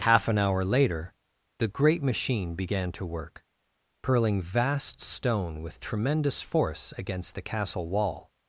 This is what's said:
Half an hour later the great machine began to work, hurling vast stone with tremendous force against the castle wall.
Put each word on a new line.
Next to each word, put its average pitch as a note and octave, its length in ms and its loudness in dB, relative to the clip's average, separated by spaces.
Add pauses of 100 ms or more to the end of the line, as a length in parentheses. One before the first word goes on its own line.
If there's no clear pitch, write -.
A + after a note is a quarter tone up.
Half A2+ 260 4
an G#2+ 120 2
hour F#2+ 260 2
later F#2+ 480 0 (460)
the A2+ 80 0
great D3+ 340 2
machine A2 540 0
began F#2 380 -2
to - 120 -6
work, E2 380 -8 (640)
hurling A2+ 360 4
vast A#2+ 600 -2
stone F2+ 600 -2
with E2 200 -8
tremendous C#3 600 0
force G2 560 -2
against F#2 380 -4
the F#2+ 60 -6
castle G2+ 480 -2
wall. G2+ 420 -2 (160)